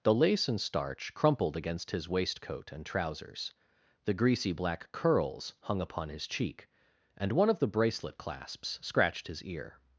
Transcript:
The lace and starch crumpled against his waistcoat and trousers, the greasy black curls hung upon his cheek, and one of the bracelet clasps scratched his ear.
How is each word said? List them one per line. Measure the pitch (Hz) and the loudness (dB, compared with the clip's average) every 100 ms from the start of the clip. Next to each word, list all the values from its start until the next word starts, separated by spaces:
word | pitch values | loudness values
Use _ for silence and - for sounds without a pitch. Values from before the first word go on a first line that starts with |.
The | - | 6
lace | 113 170 208 - | 6 6 4 2
and | 107 | -2
starch | - 82 69 67 - | -2 -2 -2 -6 -10
crumpled | - 151 147 82 | 2 4 4 0
against | 80 80 85 - | 0 -4 -4 -4
his | 92 80 | -4 0
waistcoat | 92 90 - - 67 - | 0 0 -4 -8 -8 -8
and | - | -12
trousers, | 76 98 82 76 - - - _ _ _ _ _ | -4 -2 -2 -6 -12 -12 -12 _ _ _ _ _
the | - | -2
greasy | 92 120 120 98 | 2 4 4 0
black | 82 90 85 - | 0 -2 -2 -8
curls | - 165 131 71 - - - | 0 4 4 2 -4 -12 -12
hung | - 101 | -2 -2
upon | 87 - 78 | -2 -4 -6
his | 78 | -8
cheek, | - - 98 - - _ _ _ _ | -8 -4 -4 -4 -20 _ _ _ _
and | - 98 | -4 0
one | 131 214 | 4 4
of | 220 | 4
the | 113 | 2
bracelet | 107 113 - 71 - | 2 2 0 -10 -8
clasps | - 76 - - - - | -10 -8 -10 -10 -10 -8
scratched | - - 90 - - | -2 2 2 2 -10
his | 82 | -10
ear. | - 82 57 - _ | -8 -8 -8 -16 _